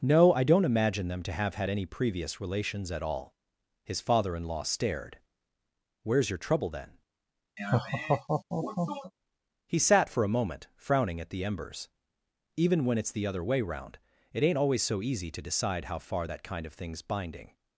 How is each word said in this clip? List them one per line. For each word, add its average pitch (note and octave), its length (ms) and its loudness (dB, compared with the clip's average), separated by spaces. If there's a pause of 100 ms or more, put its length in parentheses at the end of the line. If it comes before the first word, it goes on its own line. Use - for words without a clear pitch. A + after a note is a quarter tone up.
"No D#3+ 320 8
I B2+ 100 4
don't E3+ 220 6
imagine A2 440 2
them F2+ 140 -4
to G2 80 -4
have G2+ 240 -2
had G2 140 -2
any G2 180 0
previous F2 540 -4
relations G2+ 500 -4
at D#2+ 120 -4
all." C#2+ 340 -6 (480)
His - 160 -6
father G#2 340 2
in E2+ 100 -4
law E2 200 -4
stared. D2+ 560 -4 (840)
"Where's A#2 260 2
your F#2 80 -2
trouble, C3 320 0
then?" C#2+ 300 -10 (2750)
He E3+ 100 0
sat G3 300 4
for A#2 160 0
a G#2 120 0
moment F#2 380 -4
frowning G#2 460 0
at D#2+ 100 -10
the F#2 140 -4
embers. - 440 -6 (680)
"Even E3+ 280 2
when A#2+ 140 2
it's - 140 -4
the G2+ 120 -2
other F#2+ 200 -2
way C3 160 0
round D2 400 -6 (320)
it A#2 100 0
ain't D#3 160 2
always C#3 240 2
so G#2 180 -2
easy G2 300 -4
to E2 120 -10
decide F2+ 420 -2
how E2+ 160 -6
far F2 260 -4
that E2+ 180 -8
kind E2+ 220 -8
of D#2 80 -10
thing's E2 300 -10
binding... F2+ 520 -8 (240)